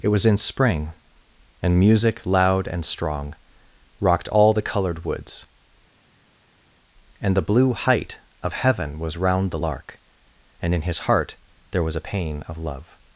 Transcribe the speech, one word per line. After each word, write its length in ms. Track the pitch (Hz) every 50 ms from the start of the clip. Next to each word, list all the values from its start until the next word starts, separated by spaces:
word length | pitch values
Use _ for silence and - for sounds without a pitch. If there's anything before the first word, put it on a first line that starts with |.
| -
It 40 |
was 180 | 104 104 101 92
in 120 | 113 104
Spring, 560 | 98 - - - - 135 120 90 76 76 78 80 _ _ _ _ _ _ _ _ _ _ _ _ _
and 160 | - 90 87
music 440 | 90 95 104 113 107 110 117 110 - -
loud 420 | 98 95 92 92 92 95 95 92
and 160 | - - 87 82
strong 520 | - - - - 78 76 71 71 73 71 _ _ _ _ _ _ _ _ _ _ _ _ _
Rocked 280 | 101 92 87 87 - -
all 220 | - 107 104 110
the 160 | 107 107 104
coloured 380 | - - 104 95 90 85 82 82
woods, 400 | 82 76 76 76 - - - - _ _ _ _ _ _ _ _ _ _ _ _ _ _ _ _ _ _ _ _ _ _ _ _ _ _ _ _ _ _ - _ _ _ _
and 160 | 120 98 95
the 60 | 95
blue 320 | 85 - 104 123 131 131 117
height 460 | - - 127 127 85 - - - - _ _ _ _
Of 120 | - 87 -
heaven 440 | - - 127 120 104 80 73 71
was 200 | 78 82 80 78
round 340 | 85 92 92 92 95 98 92
the 80 | 82
lark, 420 | 78 82 80 71 - - - - _ _ _ _ _ _ _ _ _ _ _ _ _
and 120 | - 85 87
in 80 | 82 76
his 160 | 90 82 -
heart 360 | - - 117 87 73 - - _ _ _ _ _ _ _
There 120 | - 92 80
was 120 | 80 80
a 120 | - -
pain 380 | - - 98 87 78 76 73 - -
of 80 | 80
love. 400 | 80 82 78 69 67 82 _ - _ _ _ _